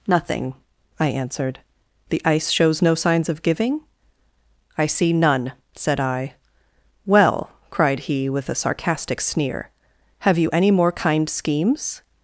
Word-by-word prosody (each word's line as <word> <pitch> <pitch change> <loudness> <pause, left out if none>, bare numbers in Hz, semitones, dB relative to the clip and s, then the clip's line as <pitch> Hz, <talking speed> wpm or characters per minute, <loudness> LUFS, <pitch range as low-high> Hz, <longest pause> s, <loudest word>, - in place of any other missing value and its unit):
"Nothing," 160 -7 -1 0.4
I 155 - +2
answered. 130 0 -4 0.5
"The - - -1
ice 155 -1 +2
shows 160 -2 +3
no 165 -2 +5
signs 165 0 +1
of 160 0 -4
giving?" 225 - 0 1.0
"I 155 - +2
see 170 +2 +1
none," 140 -6 +2 0.2
said 145 -2 -1
I. 130 0 -3 0.7
"Well," 205 -2 +4 0.2
cried 140 -5 +1
he, 135 -3 -2
with 135 0 -4
a - - -2
sarcastic - - -2
sneer, - - -2 0.5
"have 190 -4 +3
you 165 -1 +2
any 185 +5 +4
more 175 -2 +4
kind 155 -3 0
schemes?" 165 - -1
160 Hz, 135 wpm, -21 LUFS, 140-170 Hz, 1.0 s, no